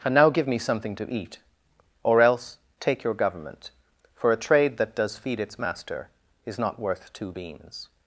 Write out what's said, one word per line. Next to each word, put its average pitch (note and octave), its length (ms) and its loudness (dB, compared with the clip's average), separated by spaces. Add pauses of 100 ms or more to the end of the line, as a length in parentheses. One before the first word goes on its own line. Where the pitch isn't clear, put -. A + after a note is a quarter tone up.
And C3 120 -2
now D3+ 140 8
give C#3+ 180 0
me B2 100 -2
something A2 380 -4
to G#2 140 -10
eat, A2 300 -8 (640)
or A#2 180 6
else A#2+ 360 2 (220)
take C3+ 240 -2
your A#2 100 -2
government; F#2 580 -6 (440)
for A#2+ 160 2
a A2 60 2
trade C#3+ 400 2
that A2 180 -4
does G#2+ 220 -2
feed B2 220 -6
its G#2 200 -8
master E2+ 500 -8 (360)
is G#2+ 120 -10
not A2+ 220 -4
worth G2 340 -6
two G2 180 -10
beans...." F2 600 -14 (180)